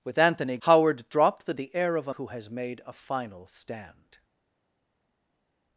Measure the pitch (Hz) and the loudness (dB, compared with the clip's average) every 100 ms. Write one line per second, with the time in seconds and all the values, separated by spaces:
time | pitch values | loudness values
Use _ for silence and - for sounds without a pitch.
0 | - 127 165 165 131 123 - 165 160 131 | -4 4 4 4 -4 -2 6 6 6 0
1 | - 151 160 196 - 151 135 175 175 165 | -4 4 4 2 -8 -8 -6 -2 -2 -2
2 | 139 131 123 120 107 120 123 123 - - | -4 -10 -10 -10 -10 -10 -8 -10 -16 -20
3 | - 131 117 92 92 - - 113 92 - | -6 -6 -6 -14 -12 -10 -10 -12 -14 -20
4 | _ - _ _ _ _ _ _ _ _ | _ -20 _ _ _ _ _ _ _ _
5 | _ _ _ _ _ _ _ | _ _ _ _ _ _ _